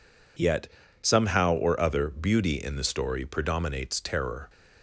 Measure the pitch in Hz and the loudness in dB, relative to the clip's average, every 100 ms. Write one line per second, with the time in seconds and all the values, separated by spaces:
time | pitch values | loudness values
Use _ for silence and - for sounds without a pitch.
0 | - _ - - 82 76 - - - _ | -20 _ -20 0 0 0 -4 -20 -20 _
1 | - 113 110 92 90 82 85 - 82 71 | 2 4 4 4 4 4 2 2 2 2
2 | 73 69 95 110 90 69 67 69 65 - | -2 -2 0 2 2 -2 -4 -4 -4 -2
3 | 65 65 65 - 73 82 82 67 65 - | -4 -4 -4 -4 -2 -2 -2 -6 -6 -8
4 | - 85 64 60 73 - - - | -4 -4 -4 -8 -14 -20 -20 -20